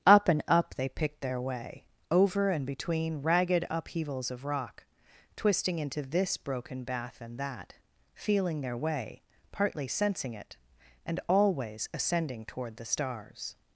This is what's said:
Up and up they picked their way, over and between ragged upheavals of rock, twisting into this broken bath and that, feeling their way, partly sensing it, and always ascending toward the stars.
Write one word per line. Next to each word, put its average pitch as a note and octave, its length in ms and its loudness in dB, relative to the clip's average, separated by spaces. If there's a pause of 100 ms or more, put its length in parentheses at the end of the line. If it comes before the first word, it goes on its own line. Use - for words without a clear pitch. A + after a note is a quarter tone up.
Up G3+ 220 10
and D#3 200 4
up E3+ 280 2
they C3+ 140 -2
picked - 320 -4
their B2+ 180 -2
way, B2 440 -6 (260)
over G3 400 4
and D3+ 160 0
between D#3+ 560 -2
ragged E3+ 480 2
upheavals D3 600 -4
of B2+ 140 -8
rock, C#3+ 380 -6 (520)
twisting F#3 440 0
into D3 220 -4
this E3 360 -2
broken B2+ 460 -6
bath B2 380 -6
and A#2+ 160 -10
that, C3 380 -8 (400)
feeling F#3 460 0
their B2 160 -4
way, C#3 440 -4 (300)
partly D3+ 360 -2
sensing F#3+ 460 -2
it, - 240 -14 (480)
and E3 140 -2 (100)
always E3 640 2
ascending C#3 520 -2
toward A#2 320 -8
the A#2 80 -10
stars. A#2+ 720 -6 (200)